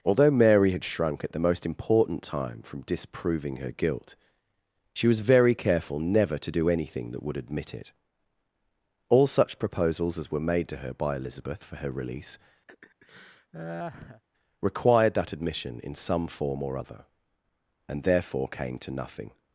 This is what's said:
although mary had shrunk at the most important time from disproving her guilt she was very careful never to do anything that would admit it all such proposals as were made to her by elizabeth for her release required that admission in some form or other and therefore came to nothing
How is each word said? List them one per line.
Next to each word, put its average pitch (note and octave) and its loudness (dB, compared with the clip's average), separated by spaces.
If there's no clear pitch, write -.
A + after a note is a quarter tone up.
although C#3+ 6
mary G#2+ 8
had F2+ -2
shrunk D#2+ -2
at - -6
the E2 -6
most F2 0
important E2+ 2
time B1 -6
from C#2 -12
disproving D#2 -4
her B1+ -8
guilt - -4
she - 0
was A2+ 4
very B2 4
careful D#2+ -2
never E2+ 2
to - -8
do E2 2
anything C#2+ -2
that A#1+ -10
would C#2 -6
admit C#2 -8
it - -16
all C3 6
such - 0
proposals E2+ -2
as D2 -8
were D2+ -2
made E2+ -2
to D2 -10
her C2 -10
by C#2+ -4
elizabeth C2+ -10
for - -14
her D2 -8
release B1+ -10
required A2+ 4
that F2 -2
admission D2+ -6
in D2 -10
some E2+ -2
form C#2+ -4
or C2+ -6
other A1+ -12
and C#2+ -8
therefore F2 0
came B1+ -8
to - -10
nothing B1+ -10